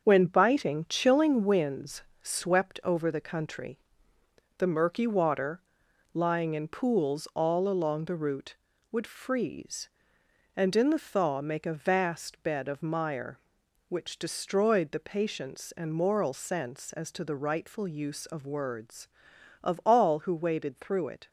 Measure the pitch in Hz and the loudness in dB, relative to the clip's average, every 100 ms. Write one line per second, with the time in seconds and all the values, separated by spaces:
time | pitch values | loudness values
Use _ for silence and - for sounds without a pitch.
0 | - 196 180 185 208 285 160 147 165 - | 8 8 8 6 6 4 0 -4 -6 2
1 | 254 277 311 254 196 196 147 135 143 - | 4 6 6 4 4 2 2 -4 -10 -14
2 | - _ - - 175 180 190 - - 170 | -18 _ -8 -6 2 2 2 -6 -2 0
3 | 165 151 - 165 156 - 127 143 _ _ | 0 -2 -6 -6 -6 -8 -12 -14 _ _
4 | _ _ _ _ _ _ 185 156 170 - | _ _ _ _ _ _ 0 2 2 2
5 | 233 202 165 139 139 180 _ _ _ _ | 0 2 2 2 -2 -6 _ _ _ _
6 | _ 165 170 170 165 156 156 - 247 220 | _ -2 0 0 0 -2 -6 -2 2 2
7 | 143 143 - - 160 170 196 190 156 151 | 2 -2 -4 -2 0 2 0 0 -2 -2
8 | 160 175 147 139 - - _ _ _ 226 | -4 -4 -2 -4 -8 -20 _ _ _ -8
9 | 214 - - 262 185 69 - - - _ | -8 -14 -4 -2 -2 -6 -12 -14 -14 _
10 | _ _ _ _ _ - 190 208 269 311 | _ _ _ _ _ -2 2 4 2 0
11 | - 202 165 139 147 156 170 156 - 185 | -2 0 0 0 -4 -4 -4 -4 0 2
12 | 180 160 - - 165 147 135 143 160 165 | 0 -4 -12 -6 -4 -2 -4 -6 -4 -2
13 | 156 135 120 127 _ _ _ _ _ 180 | -2 -4 -8 -14 _ _ _ _ _ -8
14 | - - 165 - - 196 220 214 156 160 | -8 -10 -8 -8 -2 0 4 2 0 -6
15 | - 208 214 - 135 - - - 160 160 | -6 -4 -4 -6 -12 -12 -14 -8 -6 -2
16 | 185 214 151 131 - 180 123 139 - - | 0 0 -2 -4 -6 -4 -4 -10 -14 -12
17 | 160 - 160 143 147 160 - - 196 147 | -10 -8 -6 -4 -2 -2 -4 -8 -6 -4
18 | 147 151 - 160 135 147 135 117 113 - | -6 -8 -12 -12 -8 -6 -4 -6 -12 -20
19 | - _ - - - - - 170 208 240 | -20 _ -20 -20 -20 -6 -4 0 6 6
20 | 185 151 190 165 170 160 143 127 - 196 | 6 2 0 -2 0 -2 -4 -8 -4 -2
21 | 135 110 - | -2 -8 -18